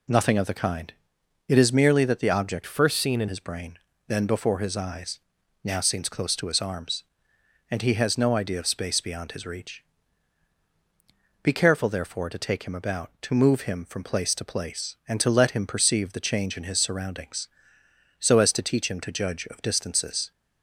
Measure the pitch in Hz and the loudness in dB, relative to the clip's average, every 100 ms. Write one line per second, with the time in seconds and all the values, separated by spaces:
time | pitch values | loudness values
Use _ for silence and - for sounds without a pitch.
0 | - 120 - 107 95 - 95 80 82 _ | 4 4 6 2 0 -2 -2 -4 -10 _
1 | _ _ _ _ - 131 123 131 143 143 | _ _ _ _ 4 6 8 6 6 6
2 | 127 117 110 92 101 90 - - 151 - | 4 2 2 2 0 -4 -6 0 0 2
3 | 135 120 107 92 - 85 85 87 _ _ | 0 0 -2 -6 -8 -10 -10 -16 _ _
4 | _ 107 101 110 113 95 101 101 92 85 | _ 0 2 2 2 0 -2 -4 -6 -10
5 | 87 - _ _ _ _ 101 95 - 92 | -12 -14 _ _ _ _ -6 -2 -2 -2
6 | 90 - 90 - 90 80 98 90 82 - | -6 -6 -4 -4 -4 -4 -4 -6 -6 -10
7 | _ _ _ _ _ _ _ 113 123 107 | _ _ _ _ _ _ _ -2 0 2
8 | 110 123 120 113 101 90 - - 92 - | 0 2 2 2 0 -4 -4 -4 -2 -4
9 | - 85 82 - 90 90 - - _ _ | -4 -8 -10 -12 -12 -12 -12 -18 _ _
10 | _ _ _ _ _ _ _ _ _ _ | _ _ _ _ _ _ _ _ _ _
11 | _ _ _ _ - 139 175 151 110 101 | _ _ _ _ -2 4 4 4 0 -2
12 | 85 - 85 98 - 98 - 90 101 92 | -4 -6 -6 -6 -4 -4 -4 -6 -6 -6
13 | 82 _ - 123 135 135 - 90 85 95 | -8 _ -2 4 6 4 -2 -6 -8 -12
14 | - 101 87 - - - 85 - - - | -4 -2 -2 -4 -4 -6 -6 -8 -12 -12
15 | - 110 127 117 123 117 98 - - 110 | -6 0 2 4 4 2 -4 0 2 2
16 | 95 - - 107 95 90 87 92 - 95 | -2 -6 -2 -2 -2 -6 -4 -2 -2 -2
17 | 95 87 80 - - _ _ _ _ _ | -6 -8 -10 -12 -12 _ _ _ _ _
18 | _ _ - 113 104 - - 120 - 92 | _ _ 4 6 6 2 -2 -2 -2 -6
19 | - 90 98 85 - - 113 - 90 85 | -8 -4 -4 -4 -12 -6 -4 -4 -2 -4
20 | 76 - - _ _ _ | -4 -8 -8 _ _ _